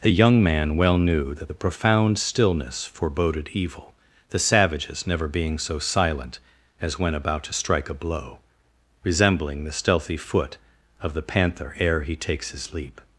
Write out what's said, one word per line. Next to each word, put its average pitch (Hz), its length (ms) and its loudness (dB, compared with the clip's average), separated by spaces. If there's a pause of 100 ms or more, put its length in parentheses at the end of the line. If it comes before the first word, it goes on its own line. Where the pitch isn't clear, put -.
The 104 200 4
young 117 200 8
man 78 360 2
well 90 200 6
knew 78 380 2
that 76 160 -12
the 87 120 -12
profound 110 600 2
stillness 85 640 -2
foreboded 78 640 -4
evil, - 480 -8 (340)
the 98 80 -4
savages 92 720 2
never 80 180 0
being 80 320 -2
so 76 220 -6
silent 78 580 0 (420)
as 82 200 -4
when 82 140 2
about 76 300 -4
to - 100 -10
strike 76 360 -2
a 73 60 -8
blow; 80 460 -8 (640)
resembling 78 580 2
the 76 80 -8
stealthy 85 460 0
foot 78 400 -4 (420)
of 82 140 -6
the 76 100 -6
panther 85 560 -2
ere 82 240 2
he 76 140 -6
takes - 340 -6
his - 220 -14
leap. 71 260 -10 (200)